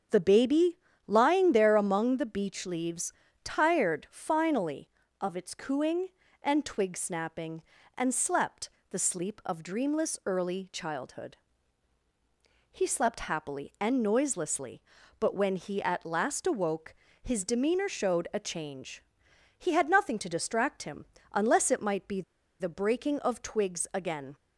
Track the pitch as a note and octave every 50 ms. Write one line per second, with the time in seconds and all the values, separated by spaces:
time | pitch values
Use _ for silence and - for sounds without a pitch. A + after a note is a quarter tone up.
0 | _ _ - G#3 E3 F#3+ G3 A3 B3+ A3+ C#4+ D#4+ F4 F4+ E4 _ _ _ _ _
1 | _ - G3 A3 B3 D4 F4 G4 F#4 F4+ B3+ A3 G#3+ G#3+ G#3+ G#3+ G3+ G3+ F#3+ G3+
2 | A3+ B3 C4 A#3+ D4 A3 - G3 G3+ G3 - - - F#3+ F3+ E3 E3 E3+ E3+ E3+
3 | - - _ _ _ _ _ _ _ - - - D#4 D#4+ F4 D#4+ A3+ E3+ D#3 -
4 | - _ - - - - D#4 D#4 D#4+ E4 D4+ A#3 F3+ D#3 C#3 C3+ E3 _ _ _
5 | _ _ _ _ - G3 F3 F#3 - - - - - - C4+ C#4+ D4+ D#4 E4+ F4
6 | F#4 F#4 _ _ _ _ _ _ - C#4 C#4+ D4+ C#4 - - - G3 F#3+ E3+ -
7 | - - F#3 E3 E3 D#3+ _ - E3 D#3+ D#3+ E3 _ _ _ - - _ _ -
8 | B3 C4 B3+ - - - F4+ D#4+ G3+ - _ _ - - _ _ _ _ - F#3
9 | - - - F3+ F3 G3+ G#3+ - _ - F#3 D#3+ D#3 E3+ F#3 A3+ C4+ C#4+ D4 D#4
10 | D#4+ D#4 - - _ G3+ F#3+ F#3 F3+ F3+ F3+ F#3+ F#3+ F#3 - - - D#3+ D3+ C3
11 | C3 - - - A#2 C3 - _ _ _ _ _ _ _ _ _ _ _ _ _
12 | _ _ _ _ _ _ _ _ _ _ _ _ _ _ _ - F#4+ E4+ - -
13 | B3+ A#3 - - - - E3 D#3 - - C#3+ C#3 C#3 - _ _ G3+ A3 C4+ C4
14 | A3+ G3+ G#3+ B3+ D4 C#4 - F3+ D#3 - - - C3+ A#2 G2+ D3 _ _ - -
15 | - - _ _ A3 F#3+ E3 F3+ G3+ G3 F#3+ F3 - - G3 G3 - - F3+ -
16 | - E3 E3 E3 F#3+ C#4+ - - - F#4+ E4 G#3 F3+ D#3+ D#3 D#3+ - - - _
17 | _ _ _ _ - - B3+ G3+ F#3 - A#3 A#3+ C4 D#4 F4+ F#4 G4+ G4 - -
18 | A3 F#3+ F3+ E3+ E3+ - - G#3 - - - E3+ D#3 D3 C#3 C3 - - - -
19 | _ _ _ _ _ _ _ _ _ _ _ _ - F4+ D4 E4+ F4 C#4+ F#4 G4+
20 | G4+ - A#3 G3+ - F3+ E3 E3 - - - A3+ A#3+ C#4+ - _ - E3+ C#3+ -
21 | - _ _ - _ _ - G3+ G3+ A#3 D4+ F#4+ - - C4 - - G3+ G3+ F#3+
22 | _ - G3+ F#3+ F3 _ _ _ _ _ _ _ F#3 F3+ D3+ - G3 G#3+ A#3+ A#3+
23 | - D4 D4 C#4 - B3 A#3 - - - - A3 G3+ F#3+ F3+ E3 - - - G3
24 | E3+ F3 D#3+ D3 C3+ C3 D3 _ _ _ _